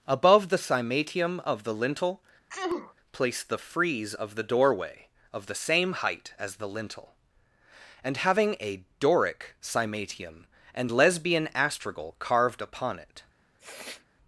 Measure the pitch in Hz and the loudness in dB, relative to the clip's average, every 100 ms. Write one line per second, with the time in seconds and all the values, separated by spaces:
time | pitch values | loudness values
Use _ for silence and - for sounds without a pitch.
0 | - 135 180 208 185 190 - 127 117 135 | 0 6 8 8 6 -2 2 0 2 -2
1 | 151 180 175 180 - 113 107 107 123 143 | -2 -2 -2 -2 -4 -4 -4 -2 -2 0
2 | 180 190 _ _ _ 370 370 349 - _ | -4 -4 _ _ _ -8 -4 -4 -8 _
3 | _ - 127 - - 110 - 165 175 123 | _ -2 -2 -2 -6 -6 -4 -2 0 -2
4 | 104 107 110 104 107 120 135 101 80 - | -6 -6 -6 -6 0 4 4 4 -4 -10
5 | - _ _ 110 101 101 - 165 185 175 | -20 _ _ -12 -10 -8 0 0 0 -2
6 | 101 85 - - 101 - 104 104 107 - | -4 -6 -14 -10 -10 -8 -8 -8 -10 -14
7 | 107 _ _ _ _ _ _ - - - | -20 _ _ _ _ _ _ -20 -20 -10
8 | 131 139 185 190 208 - 107 98 - _ | -6 -2 2 2 2 -2 -6 -8 -12 _
9 | 139 165 95 - - _ - 120 110 107 | 4 4 2 -2 -16 _ -4 -2 -2 -4
10 | 101 - 87 82 - _ - - 123 120 | -8 -10 -14 -16 -20 _ -14 -6 0 6
11 | 160 175 165 165 156 - 143 - 104 85 | 6 6 0 -2 -2 -2 -2 -2 -10 -10
12 | 78 _ - 120 123 - 104 - 127 90 | -12 _ 2 4 4 0 -12 -6 -6 -6
13 | - - _ _ _ _ - - - - | -14 -20 _ _ _ _ -20 -16 -16 -16
14 | _ _ | _ _